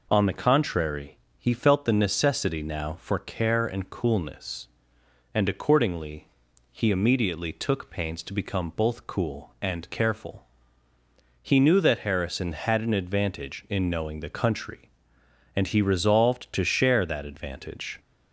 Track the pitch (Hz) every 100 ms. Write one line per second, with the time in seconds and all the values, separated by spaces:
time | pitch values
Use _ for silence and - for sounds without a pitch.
0 | _ 104 104 - 123 143 147 - 80 73
1 | 71 - _ _ 123 120 147 143 - 107
2 | 101 - 143 - 92 80 76 76 76 82
3 | - 95 - - 113 117 117 98 92 -
4 | 120 107 76 - - - - _ _ _
5 | _ _ _ 110 98 92 - 151 110 85
6 | 78 78 _ _ _ _ _ - 113 95
7 | 110 131 101 82 85 - - 135 - -
8 | 82 80 - 101 - 95 85 - 113 117
9 | - - 82 71 - _ 95 87 - -
10 | 113 110 - - _ _ _ _ _ _
11 | _ _ _ _ - 135 139 190 160 113
12 | 107 92 87 - 90 82 - 110 113 104
13 | 90 101 101 85 69 - - 101 90 85
14 | 78 78 76 - 117 107 - 78 _ _
15 | _ _ _ _ _ - 98 107 98 92
16 | 104 107 117 123 - - 87 - 131 120
17 | 85 76 73 73 71 67 - - - -
18 | _ _ _